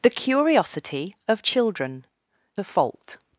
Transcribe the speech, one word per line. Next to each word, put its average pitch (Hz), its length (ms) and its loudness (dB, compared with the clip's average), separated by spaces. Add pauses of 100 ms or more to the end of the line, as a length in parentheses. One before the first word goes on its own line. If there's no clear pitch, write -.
The - 60 8
Curiosity 262 1040 0 (120)
of 220 160 0
Children 139 640 -2 (520)
a 196 60 -6
Fault. - 520 -2 (220)